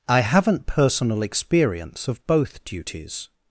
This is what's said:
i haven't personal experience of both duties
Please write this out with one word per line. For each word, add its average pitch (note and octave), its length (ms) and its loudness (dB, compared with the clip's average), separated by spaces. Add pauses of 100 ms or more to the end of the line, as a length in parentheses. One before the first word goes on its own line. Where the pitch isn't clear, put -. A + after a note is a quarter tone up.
i B2 140 4
haven't E3+ 460 2
personal A#2+ 560 2
experience G2+ 840 -2
of - 200 -6
both D#3 360 0
duties - 680 -12 (200)